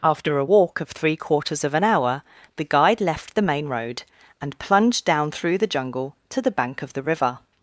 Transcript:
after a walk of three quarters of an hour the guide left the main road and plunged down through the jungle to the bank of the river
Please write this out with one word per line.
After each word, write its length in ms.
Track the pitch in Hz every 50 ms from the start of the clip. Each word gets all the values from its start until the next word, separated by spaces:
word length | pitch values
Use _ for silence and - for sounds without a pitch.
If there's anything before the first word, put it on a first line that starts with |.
| -
after 360 | 160 156 - - 160 147 139
a 60 | 139
walk 360 | 143 202 208 180 170 _ -
of 100 | 156 -
three 280 | - - - 156 156
quarters 480 | - - - 156 147 - - 156 - -
of 100 | 143 143
an 80 | 156 190
hour 400 | 220 220 165 127 123 127 143 _ _ _ - - _ _
the 80 | - 156
guide 380 | - - 143 151 180 233 -
left 340 | 208 175 151 - - - _
the 60 | 214
main 260 | 208 175 143 143 151
road 360 | 143 127 117 113 117 123 - - _ _ _ - _ _ _
and 160 | - 143 -
plunged 460 | _ - - 202 196 220 240 240 - _
down 280 | 185 165 151 151 151
through 260 | - - - 170 180
the 100 | 190 190
jungle 480 | 180 - 139 131 127 123 127 131 139 - _ _ _
to 120 | - 269
the 100 | 233 262
bank 320 | - - 123 123 135 - 147
of 100 | - -
the 100 | 139 135
river 360 | 151 160 160 135 123 123 - _ _ _ _